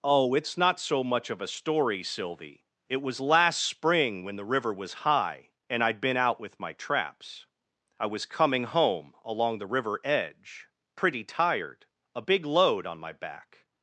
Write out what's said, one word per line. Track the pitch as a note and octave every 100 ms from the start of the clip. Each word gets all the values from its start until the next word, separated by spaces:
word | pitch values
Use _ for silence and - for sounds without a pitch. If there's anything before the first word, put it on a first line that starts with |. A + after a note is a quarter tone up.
"Oh, | C#3+ C#3+ B2+
it's | C#3+ D3+ -
not | F3+ F3+
so | - C#3
much | B2+ B2 -
of | G2
a | F#2
story, | - - D#3 B2+ G2
Sylvie. | F2 - F2+ E2+ D2+ - _ _ _
It | C3
was | C#3 B2
last | C3+ D#3+ F3 -
spring | - - D#3 E3+ C3 F#2+
when | F#2+
the | G2+
river | G2+ C3+ A#2
was | G2 F#2 -
high | D3+ C#3+ F2+ C#2 _ _ _
and | A#2+
I'd | A2+ G#2+
been | C3 B2+
out | B2 -
with | G#2 _
my | E2+
traps. | - - C#3 D2+ - - - - _ _ _ _ _
I | A2
was | G#2
coming | - - D#3 C3
home | A#2 D#3+ C#3 F2+ D2 _ A#2
along | A2 A#2 A2
the | G2
river | C3 A2 G#2
edge, | C#3 C#3+ D#2+ - - - - _ _ -
pretty | F#3 B2+ G#2
tired, | - E3+ B2+ D#2 A#1+ _ _ _ A#2+
a |
big | A2+ F#3+ D3+
load | D#3 F3+ G#2 F2
on | E2
my | D#2+
back. | D#2+ D#2+ D2 - - _ _